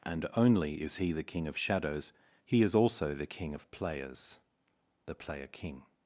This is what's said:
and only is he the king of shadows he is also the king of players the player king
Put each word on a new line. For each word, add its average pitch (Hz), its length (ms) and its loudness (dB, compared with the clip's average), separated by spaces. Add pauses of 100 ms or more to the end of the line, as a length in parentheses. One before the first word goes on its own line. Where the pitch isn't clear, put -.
and 85 320 -2
only 90 460 6
is 78 160 -6
he 90 160 0
the 78 120 -2
king 82 220 -4
of 76 120 -4
shadows 76 560 -2 (320)
he 120 160 4
is 107 120 4
also 110 400 4
the 71 120 -6
king 76 280 -8
of 73 200 -12
players 69 680 -6 (680)
the 71 80 -8
player 71 320 -8
king 69 400 -12 (180)